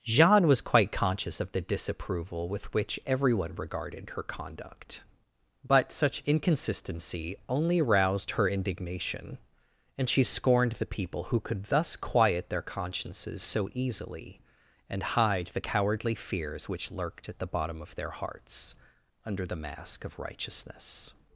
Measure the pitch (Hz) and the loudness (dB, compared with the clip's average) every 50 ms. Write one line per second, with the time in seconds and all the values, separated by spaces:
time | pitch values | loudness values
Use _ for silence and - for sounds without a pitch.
0 | _ 117 113 123 160 180 208 208 180 156 135 - - - - 117 101 - - - | _ 2 6 6 8 8 8 6 8 6 6 4 4 6 6 6 6 4 0 0
1 | 117 92 95 - - 85 - - 95 90 - 95 87 - 101 95 - - 90 - | 2 2 2 0 -2 -2 -2 -2 -2 -2 -4 -4 -2 0 2 2 2 0 0 -4
2 | - - 95 87 82 - 87 85 85 87 98 104 - - - 107 101 - - - | -4 -4 -4 -4 -4 -4 -6 -6 -4 -4 -4 -6 -6 -2 -2 -2 -2 -2 -4 -6
3 | - - 131 131 139 131 120 101 85 80 82 85 82 82 - 82 80 80 87 85 | -2 -2 -2 2 2 2 2 2 0 -4 -6 -8 -8 -6 -6 -6 -6 -6 -10 -10
4 | 98 - - - - - - - 76 78 80 78 - - - _ - - - - | -12 -10 -8 -8 -8 -8 -8 -8 -10 -10 -10 -12 -14 -14 -16 _ -12 -12 -12 -12
5 | - - _ _ _ _ _ _ _ _ _ _ - - 135 135 131 - - - | -12 -20 _ _ _ _ _ _ _ _ _ _ 0 2 2 2 4 4 2 2
6 | 156 135 - - - 147 151 156 - 180 160 - - - 98 - - - 85 85 | 2 2 0 -2 0 0 0 2 4 2 4 4 2 2 2 -2 -2 -4 -2 0
7 | - - - 85 80 82 98 - - - 123 143 160 170 175 175 151 120 104 98 | 2 2 2 0 -4 -6 -8 -10 -6 -4 -2 0 0 0 2 2 2 4 4 4
8 | 95 95 98 98 - - - - 107 92 98 98 92 98 87 - 92 85 90 90 | 4 2 2 0 -2 -2 0 0 0 2 0 0 -2 -2 -4 -4 -6 -6 -4 -4
9 | - - - - - 92 127 - - _ _ _ _ _ _ _ _ _ _ - | -4 -4 -4 -6 -8 -12 -12 -14 -14 _ _ _ _ _ _ _ _ _ _ -2
10 | 127 - - 139 127 - - - - 131 123 123 123 120 110 - 113 - - - | 0 2 4 6 6 6 6 6 6 4 4 4 2 0 0 -4 -6 -4 -4 -6
11 | 92 - - 87 - - 123 113 - - 117 98 101 - 127 151 175 - - - | -4 -4 -4 -8 -4 -2 -2 -2 -2 -2 -6 -6 -2 0 0 2 4 2 2 2
12 | - - - 123 113 107 87 87 - _ 92 87 - - - 98 90 92 92 - | -2 0 2 4 4 4 2 -2 -4 _ -6 -6 -4 -6 -6 -6 -6 -4 -4 -4
13 | - 95 87 - - 95 92 92 - - - 110 98 - - 127 131 131 110 - | -6 -2 -2 -2 -2 -2 -2 0 0 2 2 2 0 -2 -2 -4 -2 2 2 2
14 | 90 - - 82 - - - - _ _ _ _ _ _ _ _ _ _ - 98 | 2 0 -10 -10 -12 -14 -18 -20 _ _ _ _ _ _ _ _ _ _ -6 -4
15 | - - - 120 113 107 101 92 90 - - 117 - - - 107 101 104 107 107 | -4 0 2 2 2 4 2 0 -2 -4 -6 -6 -6 -2 0 0 2 2 0 0
16 | - 117 113 - - - - 87 78 73 76 78 - - 95 82 - - 90 90 | -2 -2 -4 -4 -4 -6 -4 -4 -4 -4 -4 -6 -4 -4 -2 -2 -2 -4 -2 -6
17 | 90 85 - - - - 98 - - 92 - 85 80 82 82 80 78 - - - | -6 -6 -6 -10 -12 -12 -8 -8 -8 -4 -4 -4 -4 -4 -6 -10 -12 -12 -10 -8
18 | 78 78 - - - - - - _ - - - - - - - - - _ _ | -8 -8 -6 -8 -8 -8 -10 -14 _ -2 0 0 0 0 -2 -8 -20 -20 _ _
19 | _ _ _ _ _ 113 101 92 92 87 92 80 76 73 71 - 87 - - - | _ _ _ _ _ -6 -4 -4 -4 -4 -6 -6 -6 -10 -10 -8 -4 -4 -4 -4
20 | - 101 - - - - - - - - - - - - - - - - - - | -4 -12 -10 -10 -10 -10 -6 -8 -4 -2 -2 -4 -4 -6 -8 -6 -2 -2 0 0
21 | - - - _ _ _ _ | -2 -4 -8 _ _ _ _